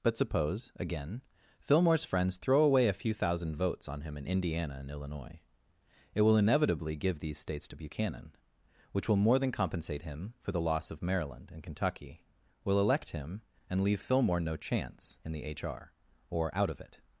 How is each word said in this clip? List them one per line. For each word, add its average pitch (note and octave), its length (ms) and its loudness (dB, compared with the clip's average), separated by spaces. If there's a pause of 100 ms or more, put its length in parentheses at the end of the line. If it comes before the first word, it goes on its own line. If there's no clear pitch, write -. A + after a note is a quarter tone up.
But A#2 140 2
suppose, F#2 600 0
again, D#2 440 -4 (380)
Fillmore's E3 460 4
friends F#2 320 0
throw C3+ 260 4
away C3+ 240 6
a G2 60 2
few A2 200 -2
thousand F2 420 0
votes F2 320 -2
on D2 140 -6
him D2+ 160 -6
in C#2+ 80 -8
Indiana E2 540 0
and C2+ 100 -8
Illinois: C#2+ 520 -8 (760)
it G#2+ 60 2
will A2 140 8
inevitably G2+ 600 4
give D#2 240 0
these D2+ 180 -4
States - 300 -4
to - 80 -10
Buchanan, D2+ 600 -6 (580)
which G2 140 -2
will G#2+ 80 4
more G#2+ 220 6
than C3 140 0
compensate E2+ 500 -2
him D#2+ 380 -6
for - 120 -4
the E2 120 0
loss D#2+ 260 0
of - 140 -6
Maryland E2 500 -2
and E2 80 -10
Kentucky; D#2 640 -6 (400)
will G2 140 4
elect A2+ 300 2
him, E2 340 -6 (260)
and F#2+ 140 2
leave G2+ 180 2
Fillmore A#2+ 380 2
no D#2+ 180 -2
chance - 680 -6
in E2 100 -4
the D2 100 -4
H. D2+ 200 -6
R, C#2 300 -8 (380)
or E2 260 0
out F#2+ 140 2
of C#2+ 100 -8
it. - 180 -18 (220)